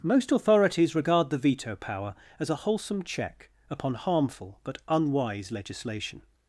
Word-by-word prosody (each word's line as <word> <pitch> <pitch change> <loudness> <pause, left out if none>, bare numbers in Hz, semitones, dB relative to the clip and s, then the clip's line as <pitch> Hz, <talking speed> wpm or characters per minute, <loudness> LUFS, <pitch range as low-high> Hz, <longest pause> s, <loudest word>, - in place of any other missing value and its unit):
Most 260 - +3
authorities 195 - +5
regard 170 0 +3
the 150 - 0
veto 130 -5 0
power 100 +1 -7 0.2
as 155 0 -3
a 155 - +1
wholesome 205 +3 -2
check - - -7 0.2
upon 140 -3 -4
harmful 120 - -1
but 135 - -8
unwise 140 -11 0
legislation. 110 0 -7
150 Hz, 140 wpm, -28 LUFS, 115-170 Hz, 0.2 s, authorities